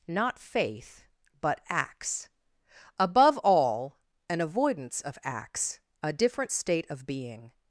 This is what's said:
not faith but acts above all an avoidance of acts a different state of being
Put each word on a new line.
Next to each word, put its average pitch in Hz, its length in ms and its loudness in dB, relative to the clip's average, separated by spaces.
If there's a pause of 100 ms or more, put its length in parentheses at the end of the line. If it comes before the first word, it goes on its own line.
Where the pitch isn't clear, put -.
not 208 320 -4
faith - 680 -6 (320)
but - 300 -2
acts - 600 -4 (680)
above 254 400 6
all 135 600 2 (320)
an 170 100 -2
avoidance 170 600 -2
of - 240 -10
acts - 560 -6 (220)
a 156 100 -2
different 240 400 0
state - 400 -2
of 131 160 -10
being 120 460 -10 (180)